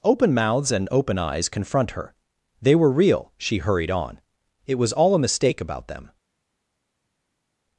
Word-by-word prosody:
Open 230 - +3
mouths 120 +4 +1
and 95 -5 -2
open 130 -6 0
eyes 80 -1 -3
confront 100 -2 -2
her. - - -11 0.5
"They 135 +4 +5
were 160 -4 +5
real," 180 +9 +2
she 110 - -3
hurried 90 -4 -2
on. - - -5 0.5
"It 135 - -2
was 120 -4 0
all 180 +5 +4
a - - +3
mistake 125 -5 0
about - - -10
them. - - -15
125 Hz, 155 wpm, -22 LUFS, 100-150 Hz, 0.5 s, They